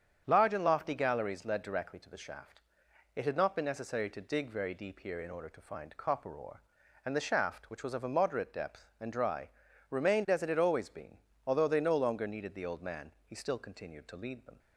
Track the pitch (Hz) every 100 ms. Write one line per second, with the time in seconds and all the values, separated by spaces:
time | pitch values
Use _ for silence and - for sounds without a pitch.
0 | _ _ - 175 220 202 170 156 - 139
1 | 131 123 104 95 110 107 101 95 85 90
2 | - 82 - 71 - - _ _ _ _
3 | _ - 135 143 190 180 147 139 127 120
4 | 104 107 95 147 135 107 95 90 101 -
5 | 101 85 85 87 80 - - - 76 -
6 | - 135 98 73 60 - _ _ _ -
7 | 127 143 - 196 95 - - 113 131 127
8 | 123 147 190 135 92 87 73 - - _
9 | 113 117 117 73 67 _ _ - _ 135
10 | 165 214 196 175 165 160 175 143 92 -
11 | - - _ _ - 135 156 156 156 156
12 | 123 113 107 107 101 98 90 85 90 80
13 | 73 _ _ 110 - 123 - 95 90 76
14 | - 87 117 127 - - _